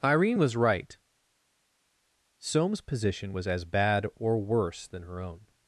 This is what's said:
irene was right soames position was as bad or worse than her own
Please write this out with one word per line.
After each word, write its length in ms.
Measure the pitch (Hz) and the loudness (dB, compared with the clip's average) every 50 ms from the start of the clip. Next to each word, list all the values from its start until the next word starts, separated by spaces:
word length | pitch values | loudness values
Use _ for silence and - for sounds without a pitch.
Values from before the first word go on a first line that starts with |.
| - | 2
irene 360 | 135 147 160 185 220 247 | 4 4 4 4 2 4
was 180 | 214 156 127 110 | 2 2 2 4
right 420 | 117 117 113 101 90 - _ - _ _ _ _ _ _ _ _ _ _ _ _ _ _ _ _ _ _ _ _ _ _ _ _ _ _ _ _ | 4 4 4 4 2 -2 _ -20 _ _ _ _ _ _ _ _ _ _ _ _ _ _ _ _ _ _ _ _ _ _ _ _ _ _ _ _
soames 420 | _ - - - 151 165 190 214 - | _ -10 0 0 2 2 2 -2 -6
position 540 | - - 139 117 107 101 95 - - 98 | -6 -6 -4 0 0 -2 -2 -2 -10 -6
was 160 | 95 92 87 | -6 -4 -2
as 180 | 95 90 90 87 | -2 -2 -4 -4
bad 400 | 85 - 98 101 104 107 101 101 104 _ | -2 0 2 2 4 2 2 0 -4 _
or 220 | _ 110 113 113 | _ -2 0 0
worse 480 | 113 101 98 113 117 98 85 - - - | 0 0 0 2 2 2 0 -4 -10 -16
than 160 | - - 90 | -14 -14 -14
her 180 | 85 87 90 90 | -12 -10 -10 -8
own 280 | 92 90 82 87 107 _ _ _ _ | -8 -10 -10 -14 -20 _ _ _ _